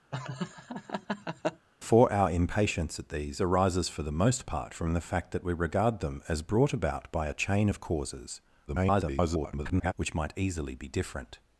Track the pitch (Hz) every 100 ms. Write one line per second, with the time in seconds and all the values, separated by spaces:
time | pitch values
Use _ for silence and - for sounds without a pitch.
0 | _ 135 135 131 180 - - - - -
1 | - 202 - - 165 - _ _ - 113
2 | 123 104 92 85 87 - 104 - 80 -
3 | - 78 73 71 92 92 95 90 80 -
4 | 76 76 110 123 - 78 57 - 82 85
5 | - 92 - 92 90 85 82 98 113 110
6 | 78 69 - 78 78 104 143 123 82 69
7 | - 82 76 69 - 101 104 95 - 80
8 | 67 67 60 - _ _ - 73 92 101
9 | 92 85 87 82 71 71 71 92 87 -
10 | 82 85 76 - 95 85 69 65 67 92
11 | 90 71 60 - _